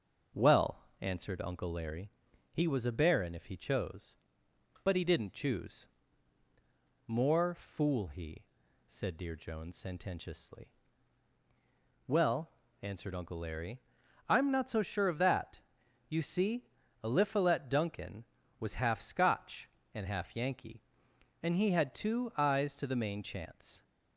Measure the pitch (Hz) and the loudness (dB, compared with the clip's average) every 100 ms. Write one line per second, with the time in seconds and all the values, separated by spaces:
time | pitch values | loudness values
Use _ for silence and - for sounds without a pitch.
0 | _ _ _ - 131 123 - - - _ | _ _ _ 4 8 8 4 -4 -20 _
1 | 98 92 - 92 90 87 90 85 80 80 | -4 -4 -4 -4 -4 -4 -4 -2 -4 -6
2 | 101 _ _ _ _ - 170 135 120 113 | -10 _ _ _ _ -2 0 2 0 2
3 | 160 139 87 85 - 92 - 110 85 104 | 4 4 0 -6 -8 -8 -2 -2 -2 -8
4 | - - _ _ _ _ _ _ - 185 | -16 -20 _ _ _ _ _ _ 0 2
5 | 175 165 101 - 143 98 85 - - _ | 4 2 2 -2 0 0 -2 -14 -16 _
6 | _ _ _ _ _ _ _ _ _ _ | _ _ _ _ _ _ _ _ _ _
7 | - 113 135 160 175 170 - - 147 131 | -2 2 4 4 2 -2 -12 0 2 2
8 | 90 76 80 - _ _ _ _ _ - | 0 -6 -8 -10 _ _ _ _ _ -6
9 | 101 85 87 80 - 80 82 - 95 90 | -6 -4 -6 -6 -8 -8 -8 -8 -8 -6
10 | 101 87 - 78 - - - _ _ _ | -6 -8 -8 -10 -12 -16 -18 _ _ _
11 | _ _ _ _ _ _ _ _ _ _ | _ _ _ _ _ _ _ _ _ _
12 | - 151 139 131 165 _ _ _ 101 98 | 0 2 2 0 -4 _ _ _ -8 -6
13 | 101 90 87 85 82 80 87 127 _ _ | -6 -6 -6 -6 -4 -6 -6 -10 _ _
14 | _ _ - 196 277 269 254 220 202 - | _ _ 0 2 2 0 0 -2 0 0
15 | 196 151 180 110 - - _ _ _ _ | 0 4 4 4 -2 -16 _ _ _ _
16 | _ 160 156 - 196 240 _ _ _ _ | _ -2 0 0 0 -2 _ _ _ _
17 | 113 135 208 214 180 160 143 139 165 - | 0 2 4 2 2 2 2 2 2 -4
18 | 82 98 - _ _ _ 110 - 123 113 | -10 -10 -16 _ _ _ -6 0 0 0
19 | - - 180 127 - - - _ _ 107 | -4 2 4 2 -4 -16 -16 _ _ -6
20 | 95 98 85 113 127 131 - - _ _ | -2 -2 -4 -4 -4 -4 -10 -16 _ _
21 | _ _ _ _ 170 175 208 175 139 - | _ _ _ _ 0 2 4 4 2 0
22 | 214 233 247 - 147 139 143 - 127 127 | -2 0 -2 0 2 4 0 -2 0 2
23 | 107 101 - 95 80 - - - _ _ | 2 -2 -4 -6 -8 -10 -12 -12 _ _
24 | _ | _